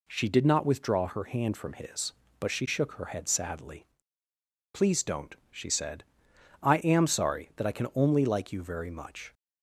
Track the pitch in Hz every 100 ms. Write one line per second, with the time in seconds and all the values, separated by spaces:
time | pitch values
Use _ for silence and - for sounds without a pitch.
0 | _ - 110 127 143 151 143 131 - 98
1 | 90 104 98 117 117 104 - - - -
2 | - _ _ _ 101 - 131 - 147 -
3 | 92 87 80 - 87 82 80 76 _ _
4 | _ _ _ _ _ _ _ - 196 180
5 | - 78 73 - _ - - - 76 76
6 | - _ _ _ - _ 139 151 170 160
7 | 165 - 78 73 - - 104 - 117 127
8 | 143 147 131 104 95 98 87 85 87 82
9 | 73 - - _ _ _